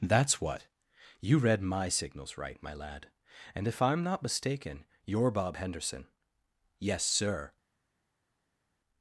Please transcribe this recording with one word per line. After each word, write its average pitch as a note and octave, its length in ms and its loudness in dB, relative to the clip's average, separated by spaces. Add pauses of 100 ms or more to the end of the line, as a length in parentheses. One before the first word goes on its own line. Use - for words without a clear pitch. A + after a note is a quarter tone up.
"That's A2 400 4
what. D2 260 -4 (520)
You D3+ 180 4
read A2+ 240 6
my F#2+ 260 0
signals C#2 480 -4
right, C#2 280 -10
my D2 100 -8
lad, D2 360 -12 (440)
and G2+ 140 -2
if A#2 140 0
I'm C#3+ 220 4
not F#3 200 -2
mistaken, C3 600 -4 (200)
you're A2 240 4
Bob F#2 280 0
Henderson." E2 520 -6 (720)
"Yes, G2 240 -2
sir." F2 480 0 (1500)